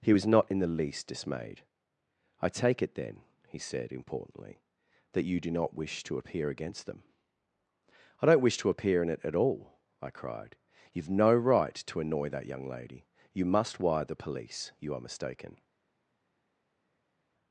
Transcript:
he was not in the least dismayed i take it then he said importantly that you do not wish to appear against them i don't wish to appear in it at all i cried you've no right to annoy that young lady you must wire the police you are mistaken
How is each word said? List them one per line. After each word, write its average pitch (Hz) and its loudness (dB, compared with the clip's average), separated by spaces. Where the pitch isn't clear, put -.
he 110 6
was 101 6
not 110 8
in 98 0
the 85 0
least 76 -4
dismayed 62 -8
i 87 0
take 123 2
it - -4
then 52 -10
he - -14
said 62 -8
importantly 50 -10
that 85 0
you 90 0
do 80 -4
not 82 0
wish - -8
to - -4
appear 73 -4
against 78 -8
them - -12
i 131 6
don't 151 8
wish 120 4
to 104 2
appear 90 2
in 85 0
it 78 -4
at 76 -4
all 110 0
i 67 -10
cried 57 -10
you've 82 -6
no 107 6
right 120 4
to - -8
annoy 78 -2
that 67 -6
young 65 -10
lady 64 -12
you 92 0
must 104 2
wire 78 2
the - -8
police - -10
you 73 -6
are 62 -6
mistaken 60 -10